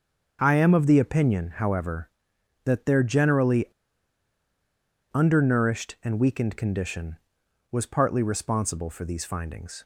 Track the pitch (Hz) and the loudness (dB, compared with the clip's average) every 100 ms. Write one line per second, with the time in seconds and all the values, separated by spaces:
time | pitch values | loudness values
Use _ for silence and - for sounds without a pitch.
0 | _ _ _ _ 135 147 165 175 147 147 | _ _ _ _ 2 4 6 4 6 4
1 | 123 156 143 98 85 - 107 95 85 82 | 4 0 2 0 -4 -4 -2 -2 -4 -8
2 | 82 _ _ _ _ _ - 123 - 139 | -10 _ _ _ _ _ -4 -2 2 2
3 | 123 139 147 143 127 120 - _ _ _ | 2 2 2 2 2 0 -2 _ _ _
4 | _ _ _ _ _ _ _ _ _ _ | _ _ _ _ _ _ _ _ _ _
5 | _ 143 160 156 135 123 113 110 - - | _ 0 2 4 2 2 0 -2 -10 -10
6 | 117 110 131 - 113 - 107 98 92 87 | -6 0 0 0 -6 -2 -4 -2 -4 -8
7 | 82 80 _ _ _ _ _ 123 - - | -10 -12 _ _ _ _ _ -6 -4 0
8 | 135 123 107 104 - 110 101 80 82 - | 0 0 -2 -4 -4 -4 -4 -6 -10 -8
9 | 85 85 - 90 82 55 85 - | -8 -8 -8 -8 -8 -10 -14 -18